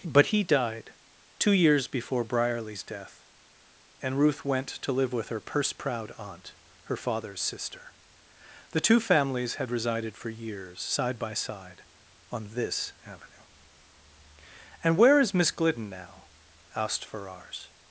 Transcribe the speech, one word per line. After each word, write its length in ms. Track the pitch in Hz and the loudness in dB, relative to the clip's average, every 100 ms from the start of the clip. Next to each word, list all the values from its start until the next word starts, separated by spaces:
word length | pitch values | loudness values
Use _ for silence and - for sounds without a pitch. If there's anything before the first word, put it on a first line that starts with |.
But 240 | 165 131 143 | 6 6 6
he 160 | 214 | 2
died, 480 | 185 139 120 113 - - _ _ _ _ | 4 2 2 -4 -12 -20 _ _ _ _
two 140 | 214 | 2
years 360 | 196 160 147 123 | 6 6 4 2
before 360 | 131 - 127 | -6 -2 -2
Brierly's 600 | 110 120 120 117 107 104 | 0 0 0 -2 -6 -10
death, 400 | - 101 95 - - _ _ _ _ _ _ _ | -10 -12 -12 -20 -20 _ _ _ _ _ _ _
and 160 | 135 135 | -4 2
Ruth 260 | 151 143 | 2 2
went 240 | 143 131 143 | -2 -2 -2
to 240 | - - | -6 -2
live 220 | 131 131 | 0 0
with 160 | 120 - | 0 -2
her 100 | 110 | -6
purse 340 | - 147 139 | -2 -2 -2
proud 380 | - 139 117 107 - | -4 -6 -6 -8 -10
aunt, 380 | 101 90 - - - - | -12 -12 -16 -20 -20 -20
her 140 | - 127 | -8 -4
father's 440 | 123 113 107 98 | -2 -4 -4 -6
sister. 520 | - 107 - - - - _ _ _ - - - - | -6 -6 -12 -12 -18 -20 _ _ _ -20 -20 -20 -4
The 100 | 160 | -2
two 180 | - 233 | 4 4
families 560 | - 160 139 127 123 | 6 4 4 -2 -4
had 140 | - 127 | -4 -2
resided 480 | 120 117 113 113 - | 0 0 -2 -4 -8
for 140 | 117 | -10
years, 500 | 113 113 101 92 90 | -8 -8 -8 -10 -10
side 380 | - - 127 120 | -6 -2 -2 -2
by 140 | 110 | -6
side, 480 | 117 - 101 90 - - _ _ _ _ | -4 -6 -8 -12 -18 -20 _ _ _ _
on 180 | 113 104 | -8 -6
this 400 | 113 107 - - - | -4 -4 -4 -6 -12
avenue." 380 | 104 95 - - - - - _ - - - - - - - - - - | -18 -18 -18 -20 -20 -20 -20 _ -20 -20 -20 -20 -20 -20 -20 -20 -20 -2
"And 140 | 165 165 | 2 6
where 220 | 240 294 | 8 8
is 160 | 262 | 6
Miss 160 | 180 170 | 2 2
Glidden 400 | - 165 123 107 | 2 0 0 -6
now?" 380 | 92 87 - - - - - - | -10 -14 -18 -20 -20 -20 -20 -10
asked 300 | - 110 - | -4 -4 -4
Ferrars. 640 | - 107 98 92 - - - _ _ | -6 -10 -10 -12 -14 -16 -16 _ _